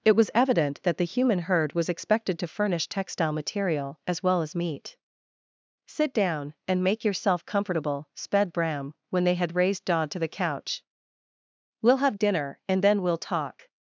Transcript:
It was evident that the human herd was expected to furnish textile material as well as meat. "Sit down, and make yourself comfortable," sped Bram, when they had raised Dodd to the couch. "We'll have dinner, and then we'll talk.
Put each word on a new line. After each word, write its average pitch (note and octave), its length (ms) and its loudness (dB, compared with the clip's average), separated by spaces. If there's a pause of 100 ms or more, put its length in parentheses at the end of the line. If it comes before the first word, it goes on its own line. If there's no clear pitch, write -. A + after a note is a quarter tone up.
It A3 120 6
was G#3+ 180 4
evident F#3 500 2
that F3 140 0
the F3+ 60 0
human A#3 360 2
herd E3 340 0
was E3+ 140 0
expected F#3+ 520 -2
to E3+ 80 -4
furnish F#3+ 400 -2
textile F3+ 440 -2
material D3+ 760 -4
as F3+ 160 -4
well F3+ 180 2
as D#3 140 -6
meat. E3+ 420 -4 (880)
"Sit D4+ 280 -2
down, D#3 400 -2 (140)
and F#3 160 0
make G3 200 0
yourself F#3+ 420 0
comfortable," D3+ 720 -2
sped G3+ 360 0
Bram, D3+ 420 -4 (160)
when F3+ 160 2
they F3+ 100 4
had E3+ 200 -2
raised F#3 300 2
Dodd D#3+ 260 0
to F3 80 -8
the E3 80 -2
couch. - 560 -6 (1000)
"We'll B3 160 4
have B3+ 200 0
dinner, D#3+ 500 -2
and F#3+ 160 0
then G3+ 180 4
we'll F3+ 160 0
talk. - 520 -6 (160)